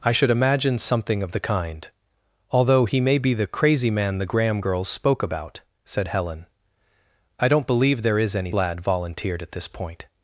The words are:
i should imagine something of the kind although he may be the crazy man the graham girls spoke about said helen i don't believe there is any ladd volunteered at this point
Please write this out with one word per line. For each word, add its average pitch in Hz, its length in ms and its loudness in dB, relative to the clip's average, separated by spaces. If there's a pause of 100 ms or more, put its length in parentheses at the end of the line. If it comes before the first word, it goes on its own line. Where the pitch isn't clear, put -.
i 120 80 2
should 120 200 2
imagine 131 480 2
something 110 420 0
of 92 100 -6
the 101 80 -4
kind 85 480 -4 (640)
although 127 360 4
he 131 140 0
may 131 200 2
be 127 160 0
the 107 120 -2
crazy 135 440 2
man 101 260 0
the 95 80 -2
graham 110 360 0
girls 92 280 -2
spoke - 360 0
about 80 360 -8 (240)
said - 240 -4
helen 85 380 -4 (920)
i 127 120 2
don't 143 180 4
believe 131 340 4
there 107 180 2
is 104 160 0
any 92 180 -2
ladd 90 300 0
volunteered 87 600 -2
at 80 100 -12
this - 160 -4
point - 400 -10 (160)